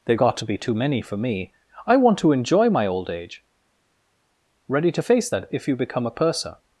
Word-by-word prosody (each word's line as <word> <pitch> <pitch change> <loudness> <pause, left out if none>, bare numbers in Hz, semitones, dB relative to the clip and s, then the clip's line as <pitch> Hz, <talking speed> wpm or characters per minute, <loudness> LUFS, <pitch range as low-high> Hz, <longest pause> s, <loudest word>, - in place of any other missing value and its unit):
They 120 - +3
got 120 0 +3
to - - -5
be 105 -3 -4
too 120 - -3
many 125 +2 -1
for 105 - -10
me; 100 -4 -4 0.3
I 235 - +6
want 240 -6 +5
to 160 - +4
enjoy 155 - +3
my 185 - +1
old 90 -1 -4
age. 85 +1 -10 1.2
"Ready 145 +6 +1
to 160 - -3
face 240 +6 +2
that - - -4
if 140 0 -6
you 140 - +1
become 125 -1 -4
a - - -3
purser? 160 +6 -2
130 Hz, 210 wpm, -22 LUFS, 110-165 Hz, 1.2 s, I